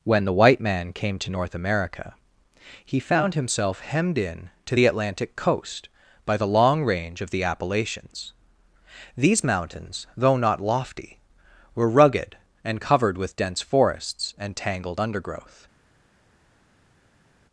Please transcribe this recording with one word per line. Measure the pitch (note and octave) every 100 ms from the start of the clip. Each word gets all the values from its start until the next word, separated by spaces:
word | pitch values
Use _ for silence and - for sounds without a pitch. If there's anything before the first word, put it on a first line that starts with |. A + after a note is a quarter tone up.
When | A2 G#2+
the | G2
white | F#2 A#2 C3
man | A2 F#2 F2
came | - G#2+ F#2+
to | -
North | F#2 F2
America, | E2+ F#2 G#2 F2+ - - - _ _ _ _ - -
he | - C3+
found | - D3 D3+
himself | D3+ B2+ - G2+ F#2+
hemmed | - D3+ F3+ C#3
in | F#2 E2 F2+ _
to | -
the | B2 A#2+
Atlantic | A2 G#2 F#2 A#2+
coast | - - C#3+ - - - _ _ _
by | - G#2+
the | G2+
long | G#2 B2 D3+
range | C3 F2+ E2+ E2+
of | F#2+
the | F#2+
Appalachians. | F2+ D#2+ F2+ G#2 A2 - - - - _ _ _ _ _ _ - - -
These | D3+ G#3+
mountains, | C3+ F#2+ E2 E2+ F2 - - -
though | C3 C3
not | A#2 G2
lofty, | G2+ B2 B2+ - - - _ _ _ - _
were | - A#2
rugged | A#2+ D3 G#2 - - _ _
and | A2+ A2
covered | - C#3+ A2 F2+
with | F#2 -
dense | F#2+ F2+
forests | - C#3 A2 E2 - - - -
and | G#2
tangled | F#2+ G#2 F#2+ F2+ F2+
undergrowth. | A2 G2+ - - - - - _ _ _ _ _ _ _ _ _ _ _ _ _ _ _ _ _ _